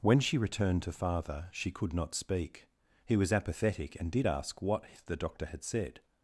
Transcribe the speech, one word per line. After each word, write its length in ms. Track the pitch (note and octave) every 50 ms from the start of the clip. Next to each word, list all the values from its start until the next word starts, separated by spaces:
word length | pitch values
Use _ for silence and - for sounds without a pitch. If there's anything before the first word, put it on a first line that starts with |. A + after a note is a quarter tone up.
When 180 | - G2+ A#2+ C#3
she 200 | C3 - - C3+
returned 420 | A2 F#2 - - G#2 F#2+ F2+ F2 -
to 80 | F#2
father, 580 | E2 - F#2 F2 F2 E2+ D#2 - D2 D2 E2+ F#2
she 180 | - - - F#2+
could 220 | F2 - G#2+ F2 E2
not 220 | F2 D#2+ - -
speak. 500 | - - - F#2+ F2+ E2 D#2 - - - _ _ _ _ _ _ _ _
He 100 | - A#2
was 160 | G#2 G2 F2
apathetic 640 | A2 G2+ - - D#2+ - - G#2+ F#2 - D2+ C#2 - -
and 120 | E2+ E2+
did 160 | - B2+ C3+
ask 360 | G2+ D2 C#2 - - - -
what 240 | F#2+ F#2+ G#2+ - - - - - _
the 100 | - F2
doctor 280 | D2+ - D#2 - - -
had 160 | - - C#2
said. 380 | - - - A2+ F#2+ C2+ - - _ _ _ _